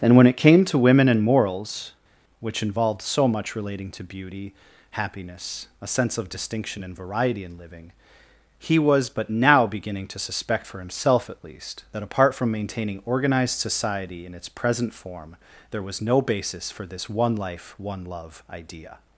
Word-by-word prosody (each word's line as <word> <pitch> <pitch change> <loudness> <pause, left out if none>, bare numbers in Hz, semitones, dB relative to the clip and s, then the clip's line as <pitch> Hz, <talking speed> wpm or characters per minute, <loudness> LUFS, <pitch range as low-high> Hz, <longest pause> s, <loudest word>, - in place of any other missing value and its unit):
And 120 +1 +8
when 125 0 +11
it 125 0 +2
came 165 +7 +8
to 165 - 0
women 130 +1 +7
and 115 -4 +4
morals, 105 -4 0 0.5
which 110 -1 -5
involved 110 -1 -1
so 140 -2 +1
much 110 -3 -3
relating 100 -2 -8
to - - -13
beauty, 95 +2 -12 0.4
happiness, 90 -2 -8
a - - -12
sense - - -1
of - - -6
distinction 105 -3 -7
and 90 -1 -13
variety 105 +3 -3
in 85 -1 -15
living, 85 0 -20 0.7
he 160 0 +2
was 140 -5 +3
but 110 0 -6
now 125 +3 +6
beginning 100 -2 -7
to - - -12
suspect - - -3
for 95 - -13
himself 90 0 0
at - - -17
least - - -13
that 105 -1 -7
apart 135 +6 +3
from 125 -3 -2
maintaining 105 -2 -5
organized 130 0 0
society 95 -5 -3
in 90 - -15
its 85 0 -12
present 120 -1 -2
form 85 -2 -15 0.3
there 105 - -6
was 95 +1 -8
no 125 +5 +3
basis 115 -7 -4
for - - -11
this 95 +4 -10
one 115 +1 0
life, 90 -4 -9
one 100 -2 -9
love 85 -2 -14
idea. 85 -1 -15
105 Hz, 175 wpm, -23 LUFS, 95-120 Hz, 0.7 s, when